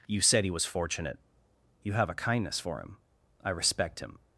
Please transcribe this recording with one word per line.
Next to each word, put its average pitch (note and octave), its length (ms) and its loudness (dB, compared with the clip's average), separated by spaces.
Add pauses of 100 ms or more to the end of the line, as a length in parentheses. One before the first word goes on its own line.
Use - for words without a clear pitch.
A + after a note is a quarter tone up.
"You G#2 140 0
said A2 220 6
he F#2+ 80 0
was E2 140 0
fortunate." E2+ 540 -4 (640)
"You G#2 100 -2
have G#2+ 160 4
a F2 60 -6
kindness A#2 440 0
for D#2 240 -4
him." F#2+ 160 -16 (460)
"I G2 80 0
respect E2 480 0
him." G#1+ 200 -12 (200)